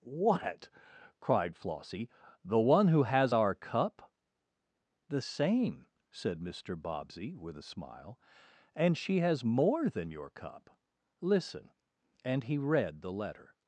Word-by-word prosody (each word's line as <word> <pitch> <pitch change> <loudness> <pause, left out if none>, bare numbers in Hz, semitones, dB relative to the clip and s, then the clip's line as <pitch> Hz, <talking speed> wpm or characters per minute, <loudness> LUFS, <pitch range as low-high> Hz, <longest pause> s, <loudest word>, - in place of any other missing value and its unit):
"What!" - - -1 0.5
cried - - +1
Flossie," - - -8 0.4
the 115 - +3
one 150 - +7
who 160 -4 +6
has 130 -1 +3
our 110 -4 +4
cup?" - - -3 1.0
"The 140 -1 -2
same," 215 - 0 0.2
said 85 - -5
Mister 90 0 -8
Bobbsey 80 - -8
with 80 -2 -13
a 75 - -15
smile. - - -14 0.6
"And 165 +1 +4
she 190 -1 0
has 170 -6 +2
more 145 - +3
than 85 - -6
your 75 - -12
cup. - - -17 0.4
Listen," 185 -1 -1 0.5
and 130 +2 -2
he 145 0 -1
read 140 - 0
the 90 - -9
letter. 100 +2 -9
135 Hz, 130 wpm, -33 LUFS, -, 1.0 s, one